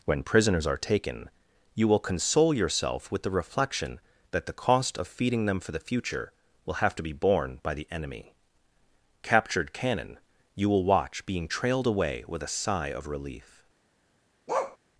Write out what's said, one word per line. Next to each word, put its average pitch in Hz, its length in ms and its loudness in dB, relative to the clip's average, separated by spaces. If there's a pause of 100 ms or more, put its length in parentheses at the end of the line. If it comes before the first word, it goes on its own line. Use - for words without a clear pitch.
When 71 180 0
prisoners 104 420 4
are 69 140 -2
taken 64 500 -2 (460)
you 110 120 4
will 104 120 6
console 151 560 2
yourself 76 560 -2
with 98 100 -2
the - 80 -4
reflection 87 720 -2 (320)
that 87 160 -2
the - 120 -12
cost 127 380 2
of 90 100 -6
feeding 120 380 -2
them 95 140 0
for - 120 -10
the 78 140 -8
future 76 480 -6 (320)
will - 160 -4
have 104 140 2
to - 80 -6
be 80 100 -6
borne 71 480 2
by 76 140 -4
the 73 160 -8
enemy. 71 420 -10 (880)
Captured - 520 2
cannon 76 440 -4 (380)
you 101 140 2
will 98 160 4
watch 87 420 2
being 87 200 -4
trailed 127 380 -2
away 85 420 2
with 82 140 -6
a - 60 -6
sigh 90 400 -2
of 69 180 -6
relief. 71 580 -10 (1400)